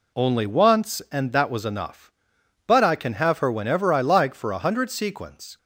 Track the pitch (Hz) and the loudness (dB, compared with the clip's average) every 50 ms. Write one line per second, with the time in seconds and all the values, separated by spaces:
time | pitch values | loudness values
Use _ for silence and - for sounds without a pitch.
0 | _ _ _ 117 127 127 123 117 107 98 107 151 202 226 226 220 214 - - - | _ _ _ 0 0 2 2 0 -2 0 2 4 6 6 4 4 0 -6 -8 -10
1 | - _ - 139 135 127 113 143 143 107 120 110 104 113 101 101 87 78 - _ | -10 _ -6 -4 -4 0 0 0 0 0 -4 -6 -4 -4 -6 -6 -8 -8 -10 _
2 | - _ _ _ _ _ _ _ _ _ _ _ _ - 220 262 226 175 160 - | -20 _ _ _ _ _ _ _ _ _ _ _ _ 2 4 4 4 2 0 0
3 | - 123 113 - 160 165 160 - 147 131 117 110 101 113 147 185 202 185 160 139 | -4 -6 -2 0 0 0 0 0 0 -2 0 -2 -2 -2 -2 0 0 0 0 2
4 | 127 139 180 190 151 135 - - - 110 95 92 - 165 214 240 254 220 - - | 2 2 4 2 2 0 -4 -6 -6 -4 -4 -2 -2 -2 -2 -2 -4 -6 -6 -6
5 | 214 208 196 - 90 76 69 _ - - - _ _ | -6 -6 -6 -10 -14 -16 -16 _ -20 -20 -20 _ _